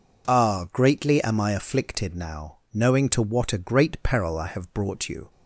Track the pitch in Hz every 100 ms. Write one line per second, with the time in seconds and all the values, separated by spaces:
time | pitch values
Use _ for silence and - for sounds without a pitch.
0 | _ _ - 127 113 95 87 - 131 147
1 | 143 147 110 107 104 98 - 135 - -
2 | 92 87 82 78 76 - _ 107 120 131
3 | 139 - 104 120 117 98 87 123 160 -
4 | - 127 85 80 85 98 90 107 98 -
5 | - - - _